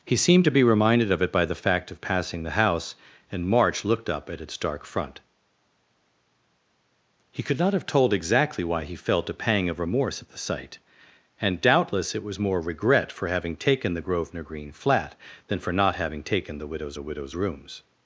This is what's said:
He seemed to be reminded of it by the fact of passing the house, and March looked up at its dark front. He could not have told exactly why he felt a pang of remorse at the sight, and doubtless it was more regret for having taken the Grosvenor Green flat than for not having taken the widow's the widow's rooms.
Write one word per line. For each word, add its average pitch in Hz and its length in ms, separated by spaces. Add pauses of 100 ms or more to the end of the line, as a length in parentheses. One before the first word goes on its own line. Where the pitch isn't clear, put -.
He 127 100
seemed 180 300
to 156 60
be 131 120
reminded 113 480
of 87 100
it 90 100
by 87 140
the 82 100
fact 90 360
of 85 100
passing 87 420
the 80 80
house, 87 440 (360)
and 90 160
March 101 380
looked 110 240
up 76 200
at 85 120
its 76 160
dark 76 280
front. - 360 (2000)
He - 120
could 127 160
not 185 140
have 175 120
told 127 280
exactly 101 500
why 82 200
he 82 120
felt 90 340
a - 40
pang 101 360
of 82 100
remorse 95 420
at - 80
the - 80
sight, - 420 (600)
and 92 220
doubtless 123 520
it - 100
was 101 160
more 95 200
regret 87 520
for - 180
having 85 260
taken 131 380
the 85 80
Grosvenor 85 420
Green 73 280
flat 113 440 (320)
than 98 120
for 90 120
not 95 240
having 76 280
taken 87 340
the 73 100
widow's 73 320
the 73 100
widow's 73 340
rooms. 82 480 (220)